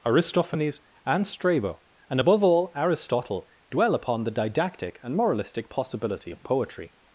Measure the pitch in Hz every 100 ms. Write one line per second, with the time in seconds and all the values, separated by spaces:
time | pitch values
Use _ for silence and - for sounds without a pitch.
0 | 120 131 175 175 160 165 151 - _ _
1 | - 165 202 - 180 160 98 80 _ _
2 | _ 131 123 208 196 170 180 143 165 165
3 | - 120 - 95 - _ _ 131 226 135
4 | - 117 107 - 110 104 - - 90 -
5 | 120 160 233 117 - - 113 - 127 110
6 | 110 95 - 82 - 131 - - 82 _
7 | _